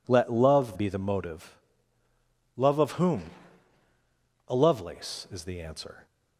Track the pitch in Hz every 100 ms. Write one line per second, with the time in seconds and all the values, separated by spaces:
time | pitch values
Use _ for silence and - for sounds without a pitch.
0 | - 123 120 117 131 143 123 101 104 98
1 | 98 98 87 82 - _ _ _ _ _
2 | _ _ _ _ _ - 135 147 147 -
3 | 180 123 80 - - _ _ _ _ _
4 | _ _ _ _ _ 127 156 127 85 73
5 | - - - 95 95 90 80 78 - -
6 | _ _ _